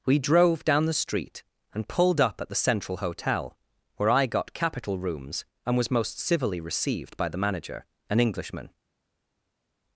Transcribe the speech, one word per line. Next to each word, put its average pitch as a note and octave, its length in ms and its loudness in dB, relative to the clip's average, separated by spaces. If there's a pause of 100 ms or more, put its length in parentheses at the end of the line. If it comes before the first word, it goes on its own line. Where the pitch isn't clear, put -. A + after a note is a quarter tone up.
We C#3 120 4
drove D#3+ 480 4
down D#3 200 4
the D#3+ 80 0
street, - 500 -4 (300)
and G#2+ 140 -4
pulled F3 320 4
up A#2 220 2
at - 80 -6
the - 60 -8
Central G2+ 420 0
Hotel, F2+ 600 -4 (400)
where G#2 120 2
I C3 160 4
got A2+ 280 -2
capital - 440 -4
rooms D#2+ 480 -6 (200)
and B2 120 2
was A#2+ 140 0
most A#2+ 280 -2
civilly B2 400 -2
received D#2+ 580 -4
by F2 120 -2
the E2 80 -6
manager, F#2 480 -4 (240)
an G#2+ 100 4
Englishman. F#2 520 -2 (1200)